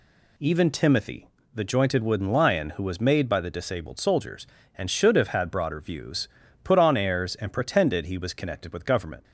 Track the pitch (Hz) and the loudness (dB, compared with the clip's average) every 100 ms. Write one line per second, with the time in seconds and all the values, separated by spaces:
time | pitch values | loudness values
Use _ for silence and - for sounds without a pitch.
0 | _ _ _ _ 151 170 170 - 156 127 | _ _ _ _ 0 2 2 4 4 4
1 | - 60 - _ _ 113 101 123 135 135 | 2 -14 -16 _ _ -8 -2 2 2 2
2 | 110 107 98 127 160 87 76 - 98 87 | 2 0 2 2 2 2 -4 -4 -6 0
3 | 120 151 131 101 87 85 - 90 71 67 | 2 2 2 0 -2 -8 -8 -8 -10 -4
4 | - 170 - 50 - _ _ - 90 - | 0 0 -2 -16 -18 _ _ -10 -6 2
5 | 208 196 107 101 85 95 80 78 76 78 | 4 4 2 -2 -2 -2 -4 -6 -8 -10
6 | 60 78 - _ _ _ - 185 165 123 | -8 -10 -12 _ _ _ 2 4 6 4
7 | 98 90 92 - 104 - 123 - 170 90 | 0 0 -4 -6 -6 -6 0 2 2 0
8 | 82 90 87 - 90 76 87 87 - 123 | -4 -6 -6 -8 -8 -8 -10 -10 0 0
9 | 82 62 _ | 0 -16 _